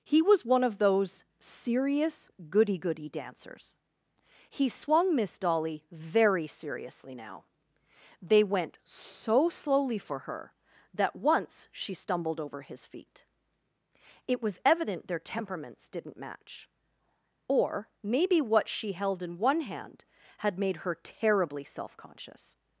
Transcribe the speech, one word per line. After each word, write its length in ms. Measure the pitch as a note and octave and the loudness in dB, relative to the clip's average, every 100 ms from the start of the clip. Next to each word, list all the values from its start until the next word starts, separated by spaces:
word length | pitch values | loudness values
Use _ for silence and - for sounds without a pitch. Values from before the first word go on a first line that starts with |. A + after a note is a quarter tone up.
He 180 | _ D4+ | _ 4
was 240 | E4+ G4+ | 6 4
one 180 | A#3 B3 | 6 4
of 140 | B3 G3+ | 2 4
those 460 | G#3 G3 F#3+ - _ _ | 4 4 0 -6 _ _
serious 880 | - - - A#3+ C#4 C#4+ D#4+ - - - D#3 | -10 -6 -2 0 2 0 0 -4 -14 -18 0
goody 280 | F#3+ G#3 F3+ | 4 4 2
goody 320 | F3 E3 D3+ | -2 -4 -6
dancers. 680 | D#3 B2+ B2 - - - - _ _ _ _ _ _ _ | -8 -10 -14 -16 -16 -20 -20 _ _ _ _ _ _ _
He 180 | - C4+ | -2 -2
swung 480 | - - D#4 F#4+ | -2 2 2 4
Miss 220 | D4 G3+ - | 2 0 -2
Dolly 460 | F#3 E3 D#3+ D#3 _ | 0 0 -2 -6 _
very 560 | D#3+ D#3+ G3+ A3 F#3 D3+ | -16 -2 4 6 4 -2
seriously 680 | - D3+ B2 B2 - C#3 | -8 -8 -8 -8 -12 -14
now; 300 | B2+ A2 F#2 _ _ _ _ _ _ - - | -14 -12 -14 _ _ _ _ _ _ -20 -18
they 240 | E3+ G#3+ | 4 6
went 360 | G3+ F#3+ E3 _ | 6 2 -2 _
so 640 | - - - - - A#3 E4+ | -18 -14 -14 -10 2 4 4
slowly 520 | - D4 C#4 C4+ G#3+ | 0 2 2 2 -4
for 220 | - C3+ | -4 -8
her 320 | - A2 - _ _ _ _ | -6 -8 -10 _ _ _ _
that 240 | F#3 G3+ | -2 -2
once 540 | F#3 A#3+ D4 E3+ - - | 0 2 2 -2 -12 -14
she 220 | - - | -10 -8
stumbled 460 | F3+ - F3+ D#3+ D#3+ | -6 -2 -2 0 -2
over 240 | D3 C#3 | -6 -8
his 240 | C3+ B2+ - | -12 -14 -12
feet. 380 | A#2+ - - _ _ _ _ _ _ _ _ - - - | -14 -18 -20 _ _ _ _ _ _ _ _ -20 -16 -4
It 140 | B3 | -2
was 180 | A3 F#3 | -2 2
evident 400 | C4+ E4 B3 F3 | 4 4 2 -4
their 140 | - F3 | -4 -6
temperaments 680 | - - G#3+ F3+ B2+ - - | -4 -8 -6 -8 -8 -14 -10
didn't 300 | F3+ D3 - | -10 -10 -12
match. 500 | C3 - - - - _ _ _ _ _ _ _ - | -12 -12 -16 -18 -20 _ _ _ _ _ _ _ 0
Or 420 | C4+ D#3 A2+ G#3+ _ | 2 2 -2 -8 _
maybe 400 | G3+ B3 F#4 F4 | -2 0 4 2
what 260 | A#3 G#3+ - | 4 2 2
she 260 | - G#3+ | -4 -4
held 280 | F3 G3 F#3 | -2 -2 -2
in 160 | F3 F3 | -6 0
one 240 | A#3 D#4+ | 0 0
hand 420 | B3 D3 G#2+ - _ _ - - | -2 -8 -10 -18 _ _ -20 -4
had 200 | G#3 F3+ | -4 0
made 180 | G3 E3+ | -4 -2
her 180 | F#3 | -4
terribly 680 | E3 - - A3 G3+ D#3+ C#3+ | -6 -8 0 2 4 2 -4
self 320 | C#3+ - - | -8 -10 -10
conscious. 640 | - - - - - - - _ _ | -12 -20 -16 -16 -14 -18 -18 _ _